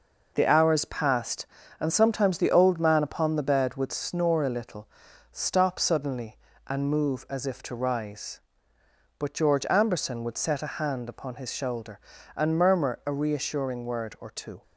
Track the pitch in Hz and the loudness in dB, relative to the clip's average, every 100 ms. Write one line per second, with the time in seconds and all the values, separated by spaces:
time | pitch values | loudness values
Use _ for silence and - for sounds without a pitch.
0 | _ _ _ - 120 151 160 156 - - | _ _ _ 0 4 6 4 2 -2 -2
1 | 147 127 113 - - - - - 160 - | 0 0 -2 -10 -12 -18 -20 -4 -2 4
2 | 226 220 196 175 180 170 185 165 160 156 | 2 4 0 2 4 6 6 4 2 4
3 | 151 - 156 156 143 139 127 135 135 - | 2 0 0 0 0 0 0 -2 -6 -4
4 | - 175 170 165 139 120 117 104 107 _ | -6 -2 0 2 0 -4 -8 -14 -14 _
5 | - - _ - - 185 185 - - 156 | -20 -20 _ -8 -2 2 2 0 0 0
6 | 143 127 110 - _ _ - 139 143 151 | 0 -4 -6 -12 _ _ -6 -2 0 2
7 | 147 131 - 135 135 123 - 120 127 123 | 2 -2 -4 -6 -4 -6 -10 -2 0 0
8 | 107 101 - - _ _ _ _ _ _ | -4 -10 -14 -14 _ _ _ _ _ _
9 | _ _ 143 - 156 143 - 185 226 175 | _ _ -6 2 2 2 4 2 4 0
10 | - 120 117 - - 143 147 - 151 131 | -2 -4 -6 -4 -2 -2 -4 -4 -4 -2
11 | 120 - 135 123 127 - 131 120 110 101 | -6 -8 -10 -8 -8 -4 -4 -4 -8 -16
12 | - - - - 156 160 185 185 139 - | -18 -20 -14 -2 0 4 4 4 2 -2
13 | - 143 151 147 - 143 135 123 120 120 | -4 -2 -2 -2 -2 -2 -2 -4 -4 -4
14 | 113 - 113 - - 92 _ | -6 -10 -14 -12 -12 -14 _